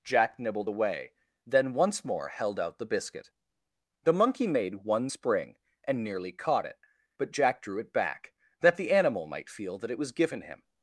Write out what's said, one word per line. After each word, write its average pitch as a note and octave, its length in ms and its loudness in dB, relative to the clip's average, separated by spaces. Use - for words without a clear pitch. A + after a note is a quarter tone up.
Jack A2+ 360 2
nibbled G#2+ 300 -2
away, G2+ 440 -2
then C3 280 4
once F3+ 320 2
more E2+ 240 -4
held G#2 300 -4
out E2+ 200 -4
the A2+ 60 -6
biscuit. - 460 -4
The E3 100 4
monkey A#3 340 2
made G2+ 380 0
one A2+ 240 0
spring, F#2 480 -2
and C3 160 -2
nearly F#2 300 -6
caught A#2 340 0
it, - 100 -12
but C#3 140 -4
Jack B2+ 300 2
drew G2 160 -6
it - 140 -8
back, - 420 -4
that F3 160 4
the F#3+ 160 -2
animal C#3 340 2
might D2+ 220 -10
feel G2 300 -8
that A2+ 120 -8
it A#2 80 -4
was C3+ 140 -6
given D#3 300 -2
him. E2 220 -16